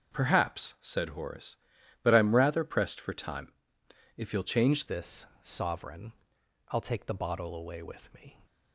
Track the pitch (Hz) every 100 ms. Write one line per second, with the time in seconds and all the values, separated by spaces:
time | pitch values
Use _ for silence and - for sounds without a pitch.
0 | _ - 127 175 - - - - - -
1 | 82 78 73 - - - _ _ _ _
2 | 120 113 107 120 139 156 151 - 98 -
3 | - - - 71 69 _ _ _ _ -
4 | _ - 113 101 - 120 127 143 - 87
5 | - - - _ - - 87 85 - 85
6 | 110 - _ _ _ _ _ 117 - 117
7 | - 101 85 87 85 85 85 85 85 -
8 | - - - - _ _ _